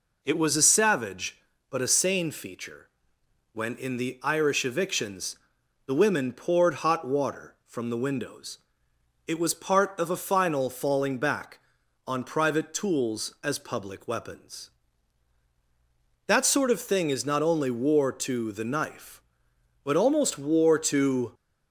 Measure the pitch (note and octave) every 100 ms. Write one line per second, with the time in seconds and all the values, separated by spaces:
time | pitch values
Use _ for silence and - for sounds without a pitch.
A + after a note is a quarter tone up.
0 | _ _ C3+ D#3+ D#3+ D3+ - - A3 F#3
1 | G#2+ F#2 - - _ _ _ C3 B2+ -
2 | F#3 F#3+ E3 - G2 F2+ - D2 - _
3 | _ _ _ _ _ A2 A2 A#2+ C3 B2
4 | B2+ B2+ C#3 D#3 D3 C3 C3 B2+ F#3+ -
5 | G#2+ F#2+ - - _ _ _ _ - C3+
6 | G#3+ E3 C3 - - F3 F3 C#3+ D#3+ E3
7 | B2+ C#3+ C3 - - _ _ - A#2 A#2
8 | C#3 C3+ F#2+ - - - _ _ _ _
9 | _ _ - E3 E3+ - - F#3+ G3 -
10 | E3 F3 - F#3+ F#3 C#3+ C3 - D3 C#3
11 | C#3 C3 D3 A2+ - - _ _ _ _
12 | - B2+ B2 D#3 D#3 D3+ D#3 - G#3 D3+
13 | A2+ G#2+ - _ D3 C#3 - A#2+ G2 F#2+
14 | - A2+ - - _ - - _ _ _
15 | _ _ _ _ _ _ _ _ _ _
16 | _ _ - A3 - C#4+ C4 G#3 - G3
17 | D#3+ C3 B2 D3 D#3 E3 C3 A#2 C#3 D3+
18 | C3+ B2+ - B2 A2 G2+ A2 D3+ A2+ -
19 | - - _ _ _ _ _ _ C#3 D3+
20 | A#3+ D4+ C#4 - C#3 D#3+ D#3+ D#3 - C#3+
21 | C#3 B2+ A#2 _ _ _ _